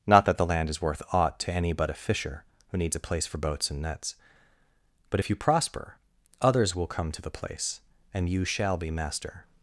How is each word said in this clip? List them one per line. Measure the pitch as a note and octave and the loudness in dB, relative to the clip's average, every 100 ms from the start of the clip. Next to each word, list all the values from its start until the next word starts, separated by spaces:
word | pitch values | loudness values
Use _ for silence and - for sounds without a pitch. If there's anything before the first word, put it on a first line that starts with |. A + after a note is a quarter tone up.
| - | 10
Not | G2+ | 8
that | G2+ F2+ | 8 2
the | |
land | E2+ E2 D#2 | 2 2 0
is | D2+ | -2
worth | D#2+ D2+ - | -4 -4 -2
aught | F#2 E2 - | 2 2 -2
to | - | -4
any | F2 E2+ | -2 -2
but | D#2+ D#2 | 0 -2
a | |
fisher | - - G#2 D2+ C#2 _ _ _ | -4 -2 -2 -4 -12 _ _ _
who | F#2 | -2
needs | E2+ | -2
a | D2 | -4
place | - E2+ - | -4 -4 -4
for | D#2 | -4
boats | D2+ D2 - | -4 -2 -4
and | C#2+ | -4
nets; | D#2+ D#2+ - - _ _ _ _ _ _ _ _ _ | -6 -6 -10 -12 _ _ _ _ _ _ _ _ _
but | G2 | -2
if | - | 0
you | |
prosper, | G2+ - D#3+ - - - - _ _ _ _ | 0 2 2 0 -6 -14 -18 _ _ _ _
others | B2+ B2+ G2 | 4 4 2
will | F2 E2+ | 0 -4
come | - E2 | -2 -4
to | - | -6
the | D#2 | -10
place, | - - D#2 - - _ _ _ | -8 -10 -6 -8 -8 _ _ _
and | G2 F2 | -4 0
you | F#2 | 0
shall | F#2 - G2+ F2+ | -2 -2 -2 -2
be | D#2+ | -2
master." | D#2+ D#2 - D#2+ - - _ | -4 -4 -6 -10 -14 -20 _